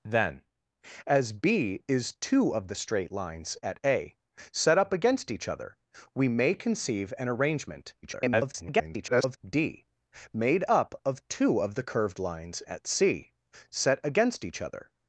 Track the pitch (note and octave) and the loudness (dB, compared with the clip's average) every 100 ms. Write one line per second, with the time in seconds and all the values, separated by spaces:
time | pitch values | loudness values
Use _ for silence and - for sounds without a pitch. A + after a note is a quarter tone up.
0 | A2 A2+ F#2+ C2 _ _ _ _ - - | 2 2 2 -2 _ _ _ _ -20 -14
1 | - C#3+ A#2 G#2 F3 A3+ A2 F#2+ - C3 | 2 2 2 0 2 2 0 -4 0 0
2 | A#2+ - - C4+ F3+ A2 F#2 G2+ - G#2+ | 0 -8 2 4 4 0 -4 -8 -2 -2
3 | F2 G2 F2+ E2 D#2+ - G2+ F2+ C#3 A#2 | 0 -4 -6 -8 -10 -8 -8 -2 0 0
4 | D2 _ _ - - - D#3+ E3 G3 F#3 | -2 _ _ -20 -12 0 4 4 4 2
5 | A#3 C4 - G2+ - C#2+ - _ _ - | 2 2 -2 -6 -4 -6 -8 _ _ -20
6 | - B2 C3+ A#2 C3+ G3 A#3 G#3+ - G#2 | -10 0 2 4 2 2 -2 -2 -2 -2
7 | G2 - B2+ A#2+ C#3+ D3+ - C#2+ - _ | -2 -4 -4 0 0 0 -6 -12 -14 _
8 | - - B2+ A2+ C3+ - E2+ D3 D#2+ A2 | -14 -4 2 2 0 -6 -2 -2 0 -8
9 | - B2 C3 - G2 C#3 D#3+ - _ _ | 0 2 2 -4 -2 0 0 -4 _ _
10 | _ - - A2 A#2 F3+ F3+ G#3 A2+ - | _ -20 -10 0 2 2 4 2 2 -2
11 | C3+ C3 _ - C4 A2+ G#2 G#2 B2 A#2 | -4 -4 _ 0 2 2 0 -4 -2 0
12 | G#2 G2 F2+ E2 E2+ E2 - F2 - - | 0 -2 -6 -6 -10 -12 -10 -10 -6 2
13 | F#3+ F2+ - _ _ - _ - C3+ C3+ | 2 2 -8 _ _ -20 _ -2 0 2
14 | D3 C#3+ A#3+ - F#2+ - D#2 - - _ | 0 2 2 0 -10 -8 -10 -10 -16 _